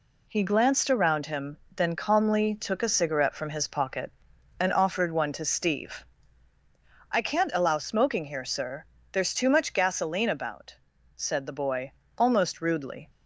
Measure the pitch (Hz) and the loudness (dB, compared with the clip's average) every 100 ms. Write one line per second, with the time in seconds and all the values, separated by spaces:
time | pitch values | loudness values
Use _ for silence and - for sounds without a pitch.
0 | _ _ _ 214 190 208 254 269 - 247 | _ _ _ -2 2 4 4 4 0 4
1 | 165 151 147 147 139 147 - - 170 165 | 4 2 -2 -4 -4 -10 -18 -2 -2 -2
2 | - 214 214 214 214 214 - 185 226 - | 2 4 4 2 0 -2 -4 -2 0 0
3 | 165 156 143 - 151 151 - 156 131 131 | 2 2 0 0 -6 -4 -4 -2 -2 -4
4 | 135 _ _ - _ - 185 - 190 - | -8 _ _ -20 _ -2 0 2 2 2
5 | 175 160 147 143 151 - 175 147 - - | 0 0 -2 -2 -4 -2 0 -2 -6 -16
6 | - _ _ _ - _ _ _ _ - | -18 _ _ _ -20 _ _ _ _ -20
7 | - 233 220 311 359 - 175 156 - 220 | -4 -2 0 0 0 2 2 0 -2 0
8 | 269 208 147 139 127 - 127 143 - _ | 2 0 -6 -8 -6 -6 -6 -8 -16 _
9 | _ 190 180 - 254 294 - - 185 - | _ -2 -2 0 2 2 2 0 0 0
10 | 160 175 226 147 123 90 - - _ _ | -4 -2 -2 -2 -6 -10 -20 -20 _ _
11 | _ - - 147 135 139 139 127 135 _ | _ -10 -4 -2 -4 -4 -2 -2 -6 _
12 | _ - 240 226 175 - 165 165 135 - | _ 0 4 4 2 0 0 0 -4 -12
13 | - _ | -16 _